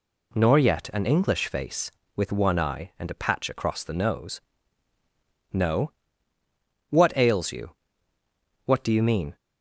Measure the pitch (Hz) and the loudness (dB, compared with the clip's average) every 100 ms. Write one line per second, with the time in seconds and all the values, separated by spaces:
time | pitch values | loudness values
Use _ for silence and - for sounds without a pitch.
0 | _ _ _ 107 110 147 127 78 - 104 | _ _ _ 2 4 6 4 0 -4 -4
1 | 98 156 190 98 - 67 67 - - _ | 0 2 2 -2 -2 -6 -6 -8 -10 _
2 | _ - 101 101 98 87 76 - 87 _ | _ -6 -4 0 2 2 -2 -4 -12 _
3 | 85 82 - - - - 82 - - 80 | -10 -4 -4 -4 -6 -4 -4 -4 -8 -2
4 | 107 80 87 - _ _ _ _ _ _ | -2 -2 -10 -14 _ _ _ _ _ _
5 | _ _ _ _ _ 95 85 80 147 _ | _ _ _ _ _ -2 0 0 -2 _
6 | _ _ _ _ _ _ _ _ _ 147 | _ _ _ _ _ _ _ _ _ 2
7 | 175 139 123 101 85 64 57 _ _ _ | 4 4 2 2 -2 -10 -12 _ _ _
8 | _ _ _ _ _ _ - 131 - 110 | _ _ _ _ _ _ -2 0 2 2
9 | 113 107 73 - _ _ | 2 0 -2 -10 _ _